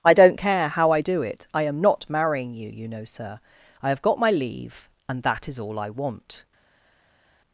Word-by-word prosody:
I 165 -1 +9
don't 185 -2 +9
care 190 -5 +1
how 160 +2 +3
I 155 -1 +4
do 175 0 -1
it. - - -8
I 155 -1 0
am 150 0 -3
not 205 +2 +3
marrying 150 -6 -1
you, 110 -2 -12
you 115 0 -12
know, 110 -1 -11
sir. 110 -2 -7 0.4
I 135 - -3
have 135 0 -1
got 280 - +2
my 230 -1 +4
leave, 90 - -4 0.2
and 130 -2 -6
that - - -1
is 140 -4 -7
all 110 -1 -7
I 105 0 -6
want." 130 -1 -9
140 Hz, 205 wpm, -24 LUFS, 115-160 Hz, 0.4 s, I